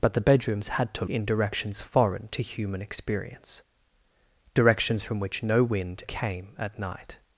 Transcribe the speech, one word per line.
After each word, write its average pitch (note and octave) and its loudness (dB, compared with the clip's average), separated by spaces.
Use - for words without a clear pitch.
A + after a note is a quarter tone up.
But A2 2
the A#2 2
bedrooms A#2 4
had - -2
to - -2
in A2 -2
directions G#2+ -2
foreign G#2+ 2
to - -4
human G2 -4
experience - -6
directions A#2 4
from G#2+ -4
which G2 -4
no A2+ 4
wind F#2+ 0
came F#2+ -6
at G#2 -6
night. - -8